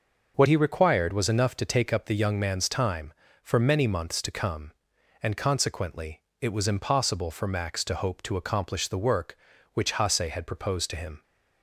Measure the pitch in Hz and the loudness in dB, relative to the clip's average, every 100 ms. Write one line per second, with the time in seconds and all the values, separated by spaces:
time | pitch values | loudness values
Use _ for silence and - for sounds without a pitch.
0 | _ _ _ - 139 156 147 - 185 113 | _ _ _ 4 6 6 4 4 4 6
1 | 85 98 101 110 127 - 113 123 117 110 | 2 0 2 2 2 0 0 0 2 -2
2 | - 104 104 104 101 95 - - 120 82 | 0 0 2 0 -2 -2 -2 0 -2 -2
3 | 76 _ _ _ - 123 123 151 123 92 | -10 _ _ _ 0 4 4 4 2 0
4 | 82 - - - 104 78 76 _ _ _ | -2 -6 -6 -4 -4 -4 -12 _ _ _
5 | _ _ 110 101 139 139 - - 87 76 | _ _ -4 0 0 0 -2 -2 -6 -6
6 | 80 78 _ _ 120 104 101 101 - 139 | -10 -12 _ _ -4 -2 0 -2 2 0
7 | - 90 85 - 101 92 82 - - 90 | 2 -2 -6 -4 -4 -2 -4 -6 -4 -2
8 | 95 - - 95 - 104 90 95 - 98 | -4 -6 -6 -6 -2 -2 -2 -6 -4 -2
9 | 117 101 - - _ - _ - 104 - | 0 0 -2 -18 _ -20 _ -2 -2 0
10 | 104 - 85 90 82 92 104 92 - 76 | 2 2 -2 -6 -8 -6 -4 -2 -4 -6
11 | 80 78 _ _ _ _ | -10 -12 _ _ _ _